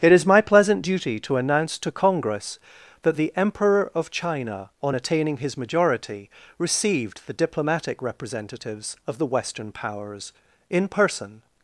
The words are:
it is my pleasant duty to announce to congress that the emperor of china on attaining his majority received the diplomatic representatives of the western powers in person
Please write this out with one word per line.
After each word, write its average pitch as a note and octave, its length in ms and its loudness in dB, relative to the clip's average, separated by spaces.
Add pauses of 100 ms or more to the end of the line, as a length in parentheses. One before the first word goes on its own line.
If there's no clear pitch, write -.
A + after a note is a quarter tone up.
it E3 100 8
is F3 140 8
my G3 160 8
pleasant G#3 400 4
duty E3+ 380 -4
to C3+ 180 -2
announce D3 400 0
to - 140 -6
congress C3 640 0 (460)
that D#3 140 2
the D#3 180 0
emperor G3+ 580 2
of D#3+ 160 -2
china A#2 600 -6 (120)
on C#3 140 0
attaining D#3 440 0
his C3+ 200 -6
majority A#2 720 -2 (280)
received E3 680 -2
the - 80 -10
diplomatic D#3 680 -2
representatives A2 920 -10 (100)
of A#2+ 120 -6
the D3+ 80 0
western A2+ 460 -4
powers G#2 600 -10 (380)
in F#3 180 0
person A2 540 -2 (220)